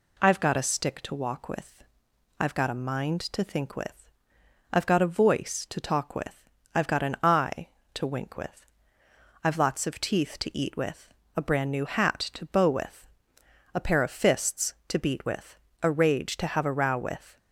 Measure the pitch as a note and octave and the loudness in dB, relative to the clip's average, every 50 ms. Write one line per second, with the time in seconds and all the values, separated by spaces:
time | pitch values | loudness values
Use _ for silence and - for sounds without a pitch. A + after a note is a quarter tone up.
0 | _ _ _ _ - F#3+ F#3+ - - D3+ C#3 C3+ C3 - - - - D3 - - | _ _ _ _ 4 4 4 4 2 2 2 2 0 -2 -2 0 -2 -4 -4 -4
1 | - - - C#3 C3+ B2 B2 - - - - - - - - _ - _ _ _ | -10 -10 -6 -4 -4 -4 -6 -6 -8 -10 -10 -10 -10 -16 -20 _ -20 _ _ _
2 | _ _ _ _ _ _ _ _ C#3+ C#3+ - - C3+ B2+ A#2+ B2 B2+ C3 C3+ C3+ | _ _ _ _ _ _ _ _ -2 -2 0 0 0 0 -2 -4 -4 -4 -2 -2
3 | C#3 D3 E3 F3 - - - - F#3+ - - D#3 C#3 C3 - - - - - - | 0 0 -2 -2 -4 -4 -4 -4 -4 -2 -2 -4 -4 -4 -6 -8 -8 -8 -10 -14
4 | _ _ _ _ _ _ _ _ _ _ _ _ _ _ - F3 - - F3+ F3+ | _ _ _ _ _ _ _ _ _ _ _ _ _ _ 0 0 4 4 4 4
5 | F3+ E3+ E3+ - G#3+ A3 D3 - - - - - - _ - E3 - - D3+ D3 | 4 2 4 4 6 6 6 4 0 -6 -8 -8 -8 _ -8 -8 -4 -2 -2 -2
6 | C#3 _ - - - - - _ _ _ _ _ _ _ _ E3+ D#3+ - D#3 C#3+ | -2 _ -8 -8 -8 -8 -12 _ _ _ _ _ _ _ _ -2 0 2 0 0
7 | C#3+ C#3 C#3 - - E3+ E3+ D#3 C3+ - - - E3+ _ _ _ _ _ _ - | 0 -2 -2 2 4 4 4 4 2 -2 -6 -10 -12 _ _ _ _ _ _ -6
8 | - C3+ C#3 B2+ - - - - - - _ - _ _ _ _ _ _ _ _ | -4 -4 -4 -6 -8 -8 -10 -10 -10 -10 _ -16 _ _ _ _ _ _ _ _
9 | _ _ _ _ - _ _ _ - D#3+ D#3 D#3+ D3 C3+ - - - - - - | _ _ _ _ -20 _ _ _ -2 -2 2 2 2 2 2 -2 -6 -6 -6 -6
10 | - - G#3+ F#3 D3 - - - - - - C#3+ C#3 - - - C3 - - - | -4 0 2 0 0 0 -4 -8 -8 -6 -4 -4 -4 -4 -4 -4 -6 -6 -6 -12
11 | - _ _ _ _ _ _ - D3 - D#3 C#3 C3+ C#3 C#3 C#3 C#3 - - - | -20 _ _ _ _ _ _ -6 -2 0 0 0 0 -2 -2 -2 -4 -2 -2 0
12 | G#3 E3 - - - - _ - E3+ - - G3 F#3+ E3 C3 - - - - - | 0 0 0 -2 -8 -10 _ -12 -14 0 2 4 4 4 2 0 -6 -8 -12 -20
13 | - _ _ _ _ _ _ _ _ _ _ _ _ _ _ F#3 - - F3 D3 | -20 _ _ _ _ _ _ _ _ _ _ _ _ _ _ -4 0 2 2 2
14 | B2+ - - - - G3 C3 - - - - - - - - _ _ _ - E3 | 2 0 -2 2 4 4 4 4 -2 -4 -4 -4 -6 -6 -6 _ _ _ -4 0
15 | - D3 C3 - - - - - - - - _ _ _ _ _ - E3 D3 D3 | 0 0 -2 -2 -2 -4 -6 -6 -8 -20 -20 _ _ _ _ _ 0 0 4 4
16 | E3 D#3+ C#3+ B2+ - - - - - D#3 - D#3 D3+ D3 C3+ C#3 C#3 C3+ C3 B2 | 4 4 4 2 -2 -6 -6 -6 -6 -2 -2 0 0 0 0 0 0 0 0 -2
17 | B2 - - - - - - _ _ _ | -4 -6 -8 -8 -12 -20 -20 _ _ _